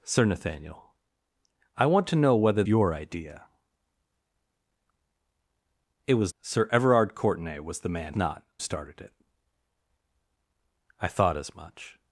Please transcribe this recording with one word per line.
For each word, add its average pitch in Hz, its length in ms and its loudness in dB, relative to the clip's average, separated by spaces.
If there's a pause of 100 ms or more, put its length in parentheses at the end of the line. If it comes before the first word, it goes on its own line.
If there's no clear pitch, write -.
Sir - 220 2
Nathaniel, 80 680 -6 (800)
I 120 80 4
want 180 220 2
to - 80 -2
know 143 200 4
whether 107 320 2
your 104 260 4
idea?' 78 520 -12 (2500)
'It 139 80 2
was. 107 260 0
Sir - 320 -2
Everard 120 440 4
Courtenay 85 420 -2
was 80 220 -12
the 87 160 -6
man 78 180 -8
not 82 300 -4 (160)
started - 420 -10
it.'' - 120 -20 (1900)
I 87 80 -4
thought 90 260 2
as 73 180 -10
much. - 440 -20 (160)